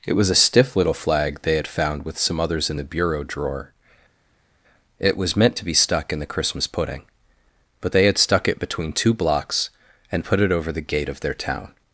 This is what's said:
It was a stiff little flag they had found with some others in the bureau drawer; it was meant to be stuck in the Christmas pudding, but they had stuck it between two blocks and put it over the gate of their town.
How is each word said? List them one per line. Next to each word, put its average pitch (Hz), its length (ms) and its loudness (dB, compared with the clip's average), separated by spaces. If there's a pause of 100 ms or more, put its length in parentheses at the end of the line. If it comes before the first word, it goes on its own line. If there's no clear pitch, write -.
It - 80 0
was 95 160 4
a 90 40 2
stiff - 400 4
little 85 200 4
flag 73 480 0
they 80 140 2
had 76 100 -4
found 76 380 -4
with 78 120 -8
some 85 220 -2
others 80 320 -2
in 73 80 -4
the 71 80 -6
bureau 80 400 -2
drawer; 69 480 -6 (1300)
it 95 160 2
was 90 220 -2
meant 120 220 4
to - 80 -8
be 85 100 -4
stuck - 380 0
in 76 80 -4
the 73 120 -8
Christmas - 360 -4
pudding, 76 340 -4 (800)
but 110 100 -2
they 95 140 6
had 101 120 4
stuck - 300 2
it - 140 0
between 80 320 -4
two 117 200 2
blocks 78 580 -2 (420)
and 87 100 -2
put 98 160 0
it 98 140 2
over 80 180 0
the 73 100 -4
gate 76 280 -4
of - 100 -8
their 71 160 -4
town. - 380 -8 (200)